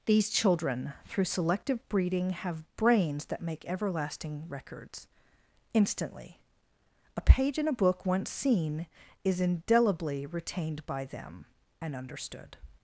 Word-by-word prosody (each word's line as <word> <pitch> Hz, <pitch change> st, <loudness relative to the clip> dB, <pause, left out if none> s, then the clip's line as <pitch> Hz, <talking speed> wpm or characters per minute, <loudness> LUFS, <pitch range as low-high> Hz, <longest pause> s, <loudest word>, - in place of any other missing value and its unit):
"These 215 Hz, -1 st, +5 dB
children, 160 Hz, -, +2 dB
through 195 Hz, -, 0 dB
selective 185 Hz, +9 st, 0 dB
breeding, 185 Hz, -2 st, +1 dB
have 170 Hz, -3 st, -5 dB
brains 190 Hz, -11 st, +3 dB
that -, -, -5 dB
make 165 Hz, -2 st, -6 dB
everlasting 160 Hz, -4 st, -4 dB
records 140 Hz, -4 st, -11 dB, 0.7 s
instantly. 210 Hz, -3 st, 0 dB, 0.8 s
A -, -, -4 dB
page 270 Hz, +2 st, +6 dB
in 305 Hz, -, +1 dB
a 310 Hz, -, +2 dB
book, 185 Hz, -5 st, +2 dB
once 185 Hz, +1 st, +1 dB
seen, 165 Hz, -, 0 dB, 0.4 s
is 185 Hz, -1 st, +2 dB
indelibly 175 Hz, -5 st, +2 dB
retained 160 Hz, -2 st, -5 dB
by 135 Hz, 0 st, -4 dB
them, -, -, -12 dB, 0.4 s
and 155 Hz, -4 st, -5 dB
understood. 130 Hz, 0 st, -10 dB
180 Hz, 120 wpm, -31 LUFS, 155-200 Hz, 0.8 s, page